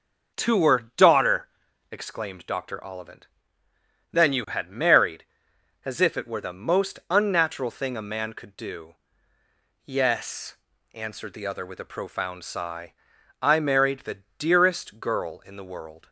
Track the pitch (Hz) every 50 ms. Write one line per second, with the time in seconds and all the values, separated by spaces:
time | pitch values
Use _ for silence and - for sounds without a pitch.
0 | _ _ _ _ _ _ _ - - 233 233 202 160 151 135 120 113 113 _ -
1 | 190 175 151 135 127 113 101 85 - _ _ _ _ _ _ _ _ _ - 101
2 | - - - 117 110 101 95 90 - - 101 90 - - 98 - - 95 95 92
3 | 87 85 - - - _ _ _ _ _ _ _ _ _ _ _ _ _ _ _
4 | _ _ - 160 170 147 139 127 110 - - 107 85 90 98 113 151 175 160 127
5 | 104 90 82 - - _ _ _ _ _ _ _ _ _ _ _ _ 135 123 -
6 | 180 165 - 135 - 120 113 107 101 92 90 92 104 139 175 196 190 190 - -
7 | _ _ 170 202 214 208 185 170 165 151 - - 135 120 - - 139 131 127 113
8 | 104 104 107 110 110 110 110 - - 101 _ - 113 101 92 85 80 80 - _
9 | _ _ _ _ _ _ _ _ _ _ _ _ _ _ _ _ _ - 131 135
10 | 131 123 117 113 - - - - - - - _ _ _ _ _ _ _ - 113
11 | 110 110 110 - - 104 90 110 101 98 98 98 92 90 92 90 95 _ - 110
12 | 101 90 - - 92 92 90 90 - - - 98 87 85 85 85 87 85 _ _
13 | _ _ _ _ _ _ _ _ 123 139 151 160 156 143 135 135 135 135 139 135
14 | - - 104 98 _ _ _ _ 196 - 180 180 180 185 175 - - - - 113
15 | - 120 113 101 92 82 80 87 _ 98 98 101 95 92 92 85 80 80 78 82
16 | - _